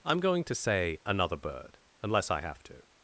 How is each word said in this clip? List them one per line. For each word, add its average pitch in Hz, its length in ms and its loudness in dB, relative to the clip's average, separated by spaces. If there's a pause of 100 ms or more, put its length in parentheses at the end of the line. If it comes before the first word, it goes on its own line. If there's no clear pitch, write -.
I'm 160 160 2
going 180 260 2
to 123 100 -4
say 87 500 2
another 92 320 2
bird, 67 400 -8 (240)
unless 104 300 0
I 80 100 0
have 78 220 -8
to." - 260 -20 (140)